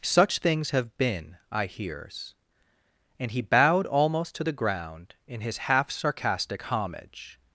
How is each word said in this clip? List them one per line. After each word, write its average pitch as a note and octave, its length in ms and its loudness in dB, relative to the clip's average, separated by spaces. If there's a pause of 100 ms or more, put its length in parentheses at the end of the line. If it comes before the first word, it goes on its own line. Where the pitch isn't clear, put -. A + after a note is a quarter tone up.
Such - 380 4
things D#3 340 0
have B2 260 0
been, F2+ 400 -2 (140)
I G#2+ 140 0
hears." - 720 -10 (840)
And B2 120 -4
he B2 100 -2
bowed D3 460 4
almost D#3+ 500 2
to - 80 -6
the D#3 100 0
ground F2+ 640 -4 (120)
in A#2+ 140 -8
his A2 180 -6
half C#3 320 2
sarcastic - 760 -2
homage. - 760 -6 (160)